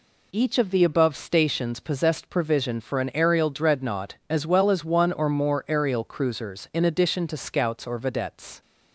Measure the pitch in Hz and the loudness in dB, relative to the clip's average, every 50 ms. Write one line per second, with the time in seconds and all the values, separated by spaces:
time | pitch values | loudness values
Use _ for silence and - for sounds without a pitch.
0 | _ _ _ _ _ _ - 208 247 247 - 247 220 185 190 185 175 165 147 165 | _ _ _ _ _ _ -2 -2 -2 0 2 0 0 2 4 4 4 4 6 4
1 | 160 160 147 - - - - 165 156 147 - - 127 120 120 - _ - 147 135 | 4 4 2 -4 -6 2 2 4 4 2 0 -2 -4 -4 -4 -6 _ -4 -2 2
2 | 165 160 156 - - _ - 185 160 147 156 143 123 131 117 117 - - 139 131 | 2 2 0 0 -8 _ -2 -2 0 2 0 0 2 -2 -4 -4 -4 -4 -2 -2
3 | 131 131 - 147 165 170 170 165 156 156 135 - 156 160 147 127 131 123 104 95 | -2 -2 0 0 2 2 4 2 0 0 -2 0 2 2 2 2 0 -4 -4 -4
4 | 98 - - _ _ _ 151 156 143 156 180 185 196 208 196 175 156 160 165 170 | -6 -8 -12 _ _ _ -4 -4 0 2 2 4 4 4 2 0 0 0 2 2
5 | 170 180 - - 151 147 147 143 143 147 143 143 - - 156 151 147 139 127 117 | 2 2 2 0 0 0 0 0 0 0 -2 -2 -2 -2 -2 0 0 0 0 -2
6 | 110 _ - - 139 127 113 - 117 101 95 101 - - - 165 175 170 156 - | -4 _ -4 -2 -2 -2 -2 -4 -8 -10 -10 -14 -16 -8 -2 0 0 0 2 2
7 | 180 170 - 185 175 156 160 139 - - - 147 123 113 117 - - 123 120 117 | 0 0 0 -4 -4 -4 -6 -8 -10 -4 -2 0 0 0 -2 -6 -8 -8 -8 -4
8 | 123 135 113 120 98 87 _ - - - - - _ _ _ _ _ _ | -4 -4 -4 -4 -6 -6 _ -14 -20 -20 -20 -20 _ _ _ _ _ _